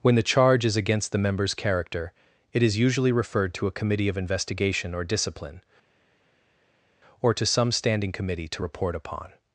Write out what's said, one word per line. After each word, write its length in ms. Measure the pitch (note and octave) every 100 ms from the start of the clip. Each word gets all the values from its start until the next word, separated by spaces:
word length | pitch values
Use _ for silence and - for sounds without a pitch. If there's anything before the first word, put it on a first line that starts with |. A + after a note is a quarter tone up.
When 140 | B2+
the 80 | A#2+
charge 420 | G#2 - C3 C3
is 100 | A2+
against 360 | G#2+ G2+ A2 -
the 80 | G2+
member's 340 | G2+ G2 G2
character, 580 | - G#2+ F#2 F2 F2 E2 _ _ _ _
it 100 | A#2+
is 140 | A#2 G2+
usually 340 | B2+ B2+ C3
referred 420 | A#2+ A2 A2 F#2+
to 120 | - G2+
a 40 |
committee 360 | - G#2+ G#2 G2+
of 100 | F#2+
investigation 800 | F2+ F#2+ - F#2+ G2 F#2 F2+
or 80 | F2
discipline, 580 | F2 - - - D2 F#2+ _ _ _ _ _ _ _ _ _ _ _ _ _ _ _ _
or 120 | A#2+
to 120 | A2
some 260 | A2 - A#2+
standing 400 | A2+ A#2+ G#2+ G2+
committee 380 | - F#2+ F2 E2
to 140 | -
report 340 | F2+ - F#2
upon. 380 | E2 - - - - _